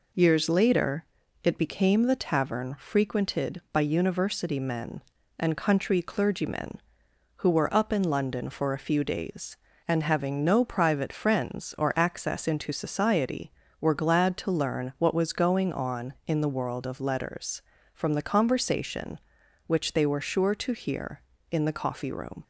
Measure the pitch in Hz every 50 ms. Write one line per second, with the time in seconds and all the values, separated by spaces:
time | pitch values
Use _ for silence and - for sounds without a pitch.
0 | _ _ _ 185 175 170 160 156 - - 165 180 214 247 247 160 - - 139 160
1 | - _ _ _ _ _ _ _ - 175 - - 165 - - - 196 190 196 214
2 | 233 247 262 254 - - - 143 135 156 - 123 127 127 135 - - - - 208
3 | 214 208 - 208 196 - - 160 139 - 180 - _ _ - 156 151 147 151 170
4 | 180 190 175 180 185 208 - - - 156 151 135 135 131 120 117 117 - - -
5 | _ _ _ _ _ _ _ - 165 165 160 - - - 196 190 - - 196 180
6 | 170 - - - 202 208 190 - 160 - - - - - - - _ _ _ _
7 | _ _ _ _ _ _ _ - - 180 165 160 151 - - 214 214 - 220 208
8 | 190 170 147 139 135 131 127 123 127 135 - - 143 139 135 135 - - 151 147
9 | 143 143 - - 82 - - - - - - _ _ _ _ _ _ - 165 165
10 | 151 156 160 143 139 139 139 143 147 165 196 240 247 - - - 170 160 156 139
11 | 139 - - - - 208 220 170 123 - - - - - - - 151 147 - -
12 | 170 175 - - - 151 - - - 165 156 151 - - 143 - - - - -
13 | 196 226 220 165 131 - - - - - _ _ _ _ _ _ - 160 151 -
14 | 160 160 165 175 180 185 180 - - 202 185 160 143 131 120 127 127 127 - _
15 | 170 165 160 165 165 156 - - 175 175 185 190 190 185 - - 131 127 127 120
16 | 120 131 139 - _ - 160 151 151 147 135 131 127 123 120 127 127 127 131 -
17 | 131 139 131 127 - - - - - - - - _ _ _ _ _ _ _ -
18 | - 156 151 147 - - - 208 226 233 254 254 - - - - - - - -
19 | - - - - _ _ _ _ _ _ _ _ _ - 160 156 - - - 160
20 | 151 143 143 143 139 - - 185 185 196 214 - - - 240 - - - 135 -
21 | - - - - _ _ _ _ _ _ - 160 151 156 151 - - 139 127 -
22 | - 131 - - 65 - - - -